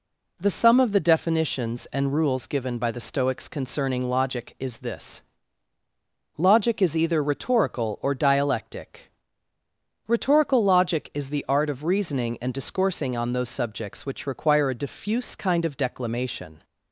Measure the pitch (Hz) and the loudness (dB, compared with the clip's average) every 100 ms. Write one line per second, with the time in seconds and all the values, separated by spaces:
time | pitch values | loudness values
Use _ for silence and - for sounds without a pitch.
0 | _ _ _ _ 190 - 233 247 247 196 | _ _ _ _ -2 4 4 6 4 2
1 | 165 160 - 160 160 - 117 120 - 135 | 4 2 2 0 0 -2 -4 -4 -4 -2
2 | 139 147 156 131 - 139 123 120 117 117 | 0 2 0 0 -2 -2 -2 -2 -2 -4
3 | - 143 127 127 - 151 127 - 135 127 | -6 -2 0 -2 -6 -6 -4 -2 -2 0
4 | 123 127 131 123 - _ 131 - 123 87 | 0 0 0 -2 -10 _ -8 -4 -6 -6
5 | - - _ _ _ _ _ _ _ _ | -12 -18 _ _ _ _ _ _ _ _
6 | _ _ _ - 180 220 233 226 175 160 | _ _ _ 0 4 6 4 2 2 2
7 | 160 160 143 139 - 247 143 - 113 104 | 2 2 2 -2 0 2 2 0 -2 -2
8 | 139 135 143 139 143 117 _ 95 80 - | -2 0 2 2 2 -2 _ -12 -12 -20
9 | - _ _ _ _ _ _ _ _ _ | -20 _ _ _ _ _ _ _ _ _
10 | - 233 - 302 294 254 202 185 180 156 | -2 -2 4 4 4 2 4 4 4 -2
11 | - 147 135 143 - 139 147 131 151 202 | -4 -8 -4 -4 0 0 0 -2 0 0
12 | 190 139 120 117 127 127 - - 190 - | 0 -2 -2 -2 -4 -4 -4 -2 -2 0
13 | 135 123 120 123 123 - 117 - 104 - | -4 -2 -2 -2 -2 -2 -4 -4 -8 -8
14 | - - - 127 156 151 139 120 143 - | -8 -6 -6 -2 2 2 2 -2 -6 -6
15 | - 226 - - 196 175 160 139 131 - | -4 -2 -4 -6 0 0 0 -2 -4 -2
16 | 120 120 127 - 82 78 _ _ _ | -4 -2 -4 -6 -12 -14 _ _ _